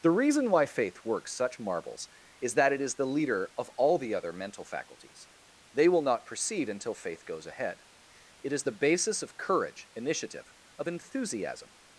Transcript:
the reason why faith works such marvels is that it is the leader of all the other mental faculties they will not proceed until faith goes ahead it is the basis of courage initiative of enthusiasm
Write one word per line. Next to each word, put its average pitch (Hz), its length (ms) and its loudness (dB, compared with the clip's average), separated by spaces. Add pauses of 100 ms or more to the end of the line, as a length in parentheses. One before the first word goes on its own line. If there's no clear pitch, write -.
the 165 80 8
reason 269 380 4
why 165 160 6
faith - 400 -4
works 110 260 -2
such - 280 -2
marvels 87 500 -4 (320)
is 117 140 -2
that 139 180 4
it 139 80 -2
is 131 140 -2
the 139 100 0
leader 131 520 0
of 117 200 -6
all 151 220 4
the 113 160 -2
other 85 180 -4
mental 95 320 -10
faculties - 600 -12 (460)
they 151 160 6
will 175 120 6
not 127 240 0
proceed 135 440 -4
until 101 260 -6
faith 85 280 -10
goes 80 220 -10
ahead 95 360 -8 (600)
it 139 100 -4
is 143 120 -2
the 135 80 -2
basis 165 500 2
of - 160 -12
courage - 580 -2
initiative - 560 -6 (280)
of 151 100 -4
enthusiasm 170 840 -6 (240)